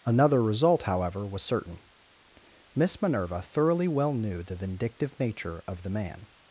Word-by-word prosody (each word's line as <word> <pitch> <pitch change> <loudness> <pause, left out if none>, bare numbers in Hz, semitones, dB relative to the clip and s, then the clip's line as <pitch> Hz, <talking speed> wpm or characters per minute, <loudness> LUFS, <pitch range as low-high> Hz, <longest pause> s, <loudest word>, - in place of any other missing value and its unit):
Another 135 +3 +6
result, 115 +10 +4
however, 90 +1 -1
was 100 -1 -5
certain. - - -3 0.9
Miss 165 +7 +2
Minerva 90 - 0
thoroughly 165 - +2
well 145 -2 +2
knew 105 -8 -3
the 95 +1 -9
vindictive 115 +9 -5
nature 95 -10 -4
of 95 -2 -8
the 95 - -7
man. 100 -3 -6
110 Hz, 150 wpm, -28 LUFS, 95-145 Hz, 0.9 s, Another